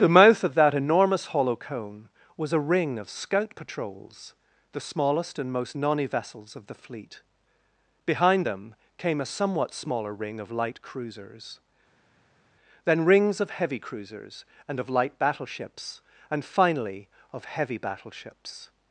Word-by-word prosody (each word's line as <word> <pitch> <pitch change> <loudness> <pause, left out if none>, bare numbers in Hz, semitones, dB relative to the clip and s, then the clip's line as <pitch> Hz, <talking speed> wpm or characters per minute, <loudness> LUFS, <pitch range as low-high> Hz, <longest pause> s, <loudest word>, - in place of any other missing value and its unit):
The - - +7
mouth 195 +6 +10
of 180 - 0
that 150 -3 +7
enormous 175 +7 +3
hollow 130 -6 +1
cone 110 -5 -10 0.3
was 155 0 -5
a 160 - +4
ring 155 -4 +1
of 105 -3 -10
scout 205 - -2
patrols, - - -11 0.4
the - - -6
smallest 155 +4 -2
and 130 -3 -4
most 125 +2 -4
nonny 145 0 0
vessels 110 -4 -7
of 100 - -15
the - - -12
fleet. - - -16 0.8
Behind 180 +1 +4
them 105 - -6 0.2
came 160 -5 -1
a - - -4
somewhat 195 +2 -2
smaller 110 -4 -5
ring 105 +1 -8
of 105 - -13
light 115 +1 -4
cruisers, 115 -3 -12 1.3
then 165 -1 +3
rings 200 +2 +6
of 205 - -2
heavy 150 -9 -3
cruisers 100 -1 -13 0.2
and 135 -3 -5
of 130 - -8
light 130 +1 0
battleships, - - -4 0.3
and 145 -3 -2
finally 125 - +1 0.3
of - - -11
heavy - - -4
battleships. - - -11
145 Hz, 145 wpm, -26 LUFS, 115-175 Hz, 1.3 s, mouth